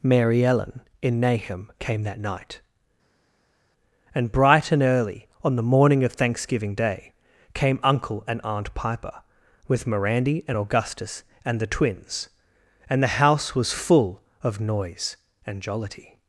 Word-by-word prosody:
Mary 120 -2 +4
Ellen 125 0 +1 0.2
in 120 -3 0
Nahum 110 -5 -1
came 110 -3 -4
that 105 0 -7
night, 100 -4 -8 1.6
and 120 -3 -1
bright 140 +4 +6
and 155 -3 +4
early 125 -4 +1 0.2
on 145 -6 +1
the 115 - -1
morning 135 +3 +6
of 125 - 0
Thanksgiving 120 -4 -2
Day 110 -3 -3 0.4
came 135 -2 +1
Uncle 115 -5 +1
and 115 0 -3
Aunt 105 -1 -5
Piper 115 0 -6 0.5
with 130 -1 0
Mirandy 120 - 0
and 130 -5 -2
Augustus 100 -3 -3 0.2
and 115 -2 -2
the 110 - -1
twins, - - -3 0.6
and 130 0 +1
the 130 - +4
house 145 0 +3
was 125 -3 +1
full 110 - +3 0.2
of 115 -4 -2
noise 105 -5 -4 0.3
and 100 -2 -9
jollity. 100 0 -8
120 Hz, 140 wpm, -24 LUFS, 105-130 Hz, 1.6 s, bright